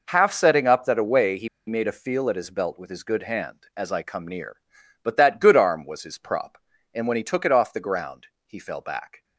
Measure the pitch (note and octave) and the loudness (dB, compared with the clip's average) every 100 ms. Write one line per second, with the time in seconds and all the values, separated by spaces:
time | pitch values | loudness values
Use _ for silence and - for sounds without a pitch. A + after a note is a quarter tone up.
0 | - F3+ G3 - E3+ D3 B2+ B2+ - A2+ | 0 2 2 4 4 4 4 4 4 0
1 | G#2+ C3 G2+ F#2+ A2+ _ - A2+ G#2 - | 2 2 2 -2 -8 _ -6 -4 -4 -6
2 | - B2+ C3 F#2 F2 F#2+ F2 F2 F#2 F2+ | -6 -4 -2 -4 -6 -4 -4 -6 -14 -12
3 | - A2 F#2 A2+ D2 _ _ - F#2 F#2 | -4 -4 -2 -6 -6 _ _ -10 -6 -6
4 | - F#2+ E2+ F2+ A#1+ - _ _ _ _ | -6 -10 -8 -10 -12 -16 _ _ _ _
5 | - - C#3+ A2+ G#3 D3 F#2 D#2+ C#2+ D2+ | -4 4 4 6 6 6 4 0 -8 -14
6 | D#2+ - - E2+ - _ _ _ _ A2+ | -14 -18 -8 -8 -8 _ _ _ _ -6
7 | A#2 A#2 A2 F3+ F3 B2+ A2 - F#2+ F#2+ | -2 -2 -2 -4 2 2 2 -4 -4 -4
8 | D2 C2 _ _ _ F#2 - D2+ - C2+ | -6 -14 _ _ _ -16 -10 -10 -8 -12
9 | - - _ | -12 -20 _